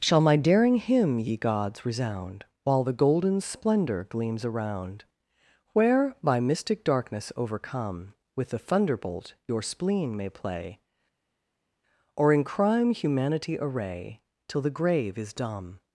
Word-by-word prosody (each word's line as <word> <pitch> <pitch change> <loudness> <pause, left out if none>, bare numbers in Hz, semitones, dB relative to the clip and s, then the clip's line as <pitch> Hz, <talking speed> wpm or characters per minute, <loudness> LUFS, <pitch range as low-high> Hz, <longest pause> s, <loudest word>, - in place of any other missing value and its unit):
Shall 160 - +6
my 155 -1 +7
daring 205 +12 +6
hymn, 225 - +3
ye 110 0 -3
gods, 105 -1 -2
resound, 105 -6 -5 0.2
While 135 -1 +3
the 130 - -1
golden 165 +9 +3
splendor 195 - -1
gleams 115 +1 -4
around, 105 -4 -6 0.7
Where, 255 +5 +4
by 140 -6 +3
mystic 160 - -1
darkness 125 -8 -1
overcome, 105 -4 -6 0.2
With 130 -1 -4
the 120 - -4
thunderbolt 120 - -2
your 115 -2 -2
spleen 175 - -2
may 100 -1 -6
play, 90 -3 -9 1.3
Or 150 +1 +5
in 145 -1 +4
crime 225 +7 +2
humanity 155 - -1
array, 110 -6 -6 0.3
Till 145 - -2
the 150 +1 -1
grave 150 - 0
is 105 -1 -7
dumb? 100 -7 -8
130 Hz, 130 wpm, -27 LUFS, 105-165 Hz, 1.3 s, my